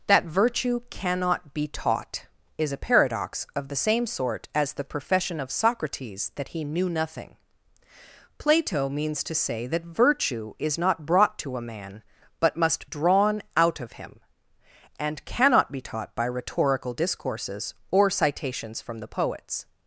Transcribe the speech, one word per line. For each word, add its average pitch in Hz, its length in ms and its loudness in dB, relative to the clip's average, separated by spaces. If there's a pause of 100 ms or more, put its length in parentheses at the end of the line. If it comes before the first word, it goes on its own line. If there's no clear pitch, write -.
That 202 180 6
virtue 233 640 0
cannot 180 640 -2
be 151 140 -2
taught - 580 -4 (320)
is 151 140 -2
a 135 60 -4
paradox 127 760 2
of 139 140 -4
the 143 60 -6
same 226 300 0
sort 127 480 -4
as 151 200 0
the 139 100 -6
profession 170 560 -2
of 131 120 -6
Socrates 135 840 -2
that - 140 -6
he 160 140 -6
knew 170 260 -2
nothing. 160 460 -4 (1000)
Plato 294 500 2
means 151 360 -2
to 165 100 -6
say 120 340 -2
that 165 160 -2
virtue 165 760 0
is 151 200 -2
not 170 280 0
brought 185 340 4
to 127 180 -6
a 117 40 -4
man, 107 400 -10 (380)
but - 160 4
must 160 320 0
drawn 196 580 2 (140)
out 170 240 4
of 117 120 -10
him; - 280 -14 (800)
and 151 240 -4
cannot 247 480 4
be 135 80 -6
taught - 340 -8
by 120 120 0
rhetorical 123 640 0
discourses 120 840 -4 (160)
or 196 180 4
citations 131 720 -2
from 113 180 -10
the 110 100 -10
poets. - 580 -4 (200)